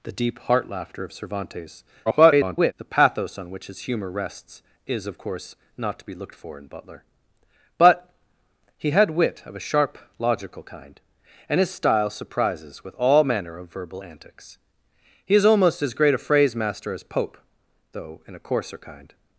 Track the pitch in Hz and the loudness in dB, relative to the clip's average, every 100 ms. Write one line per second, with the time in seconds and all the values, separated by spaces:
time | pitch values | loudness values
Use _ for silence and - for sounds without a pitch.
0 | - 101 120 - - 123 - 98 87 - | -12 -4 -4 -4 0 0 0 -10 -10 -12
1 | 92 - 95 101 92 90 80 - _ _ | -12 -12 -8 -8 -8 -12 -14 -20 _ _
2 | - 131 160 143 95 85 151 - - - | -2 6 8 6 0 -2 -2 -2 -6 2
3 | 147 - 92 - 87 95 - 98 - 117 | 2 2 -6 -8 -12 -12 -12 -12 -6 -6
4 | 98 95 92 - _ - _ _ - 120 | -4 -6 -6 -10 _ -20 _ _ -8 -6
5 | 98 92 107 90 - - _ - 113 - | -6 -10 -8 -8 -10 -20 _ -8 -6 -6
6 | - 90 95 - 85 71 71 82 92 78 | -12 -12 -12 -14 -16 -14 -14 -16 -16 -20
7 | _ _ _ _ _ _ _ _ 175 - | _ _ _ _ _ _ _ _ 6 6
8 | _ _ _ _ _ _ _ _ 151 160 | _ _ _ _ _ _ _ _ 0 2
9 | 202 156 143 - - 98 - 147 143 - | 2 2 0 -2 -14 -14 -2 0 0 -4
10 | - _ 120 113 98 - - 80 71 71 | -20 _ -2 -2 -4 -14 -16 -18 -18 -20
11 | _ _ _ _ _ 151 185 - 143 110 | _ _ _ _ _ -2 -2 0 2 2
12 | 107 - 107 - 110 82 78 71 95 - | 0 -4 -8 -2 -2 -2 -12 -16 -18 -2
13 | 123 147 143 110 85 82 87 95 87 92 | 4 4 4 -2 -4 -12 -12 -12 -10 -12
14 | 95 78 - - - - _ _ _ _ | -14 -18 -20 -20 -20 -20 _ _ _ _
15 | _ _ _ 202 202 214 185 - 143 117 | _ _ _ 4 6 6 4 2 -6 2
16 | 151 131 - 147 143 113 107 98 104 92 | 2 2 2 4 4 2 -4 -4 -8 -8
17 | - 143 95 - _ _ _ _ _ 104 | -4 -4 -4 -8 _ _ _ _ _ -12
18 | 80 80 - 90 - 120 - 82 - 71 | -12 -16 -16 -18 -4 -4 -4 -14 -16 -18
19 | 71 _ _ | -20 _ _